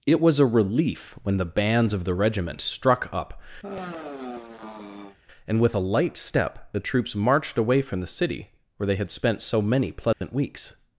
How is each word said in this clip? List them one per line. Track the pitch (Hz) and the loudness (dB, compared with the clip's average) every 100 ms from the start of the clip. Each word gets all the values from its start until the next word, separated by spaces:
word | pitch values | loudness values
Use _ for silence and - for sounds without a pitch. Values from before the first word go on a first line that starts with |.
It | - 156 | 4 6
was | 165 143 | 6 6
a | 135 | 6
relief | 113 98 120 156 - - - | 6 4 2 0 -2 -14 -6
when | 101 98 | -2 0
the | |
bands | 87 101 104 117 113 | 0 2 4 4 4
of | 101 87 | 0 -2
the | |
regiment | 90 107 104 85 - | 2 2 2 -4 -4
struck | - - 131 127 - | -6 0 2 2 0
up, | 92 - - - - 196 196 185 165 151 139 127 120 117 - 110 110 101 101 101 98 - - - | -6 -6 -12 -16 -14 -12 -10 -10 -10 -12 -10 -10 -12 -14 -16 -16 -14 -14 -16 -18 -20 -20 -20 -2
and | 110 | 2
with | 117 | 2
a | 104 | 2
light | 95 110 175 | 0 0 0
step | - - 139 87 - - | -4 -2 0 0 -4 -8
the | 104 | -6
troops | - 127 113 | -2 -2 -2
marched | 101 110 147 - - | -2 2 2 0 -2
away | 110 135 | 2 0
from | 135 92 | 0 -6
the | 90 | -6
city | - 175 69 - _ _ _ | -4 -4 -4 -10 _ _ _
where | 98 | -2
they | 98 | 0
had | 98 | -2
spent | - 120 104 | 0 0 2
so | - 113 | 0 2
many | 104 131 101 | 2 2 0
pleasant | - 117 110 95 | -2 -2 -2 -2
weeks. | 127 131 - - - _ | -4 -4 -6 -12 -14 _